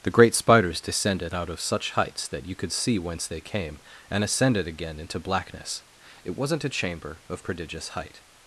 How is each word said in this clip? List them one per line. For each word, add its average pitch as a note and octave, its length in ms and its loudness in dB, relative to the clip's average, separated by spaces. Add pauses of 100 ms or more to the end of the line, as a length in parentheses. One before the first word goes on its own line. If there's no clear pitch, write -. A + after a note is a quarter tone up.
The G2 80 0
great A#2 220 10
spiders F#2+ 480 6
descended F2+ 520 -2
out F2 160 -4
of E2 120 -8
such - 300 -2
heights - 360 -2
that C#2 180 -8
you F2+ 100 -6
could E2+ 160 -6
see - 260 0
whence E2+ 300 -4
they D#2+ 160 -8
came, D#2 400 -6 (280)
and G2+ 140 2
ascended G#2 420 4
again D#2+ 320 -8
into F2 220 -8
blackness; - 640 -4 (400)
it F2+ 140 -6
wasn't C#3 260 -2
a C#3 60 -2
chamber D#2 580 -6
of - 160 -8
prodigious D#2+ 480 -8
height. - 320 -10 (240)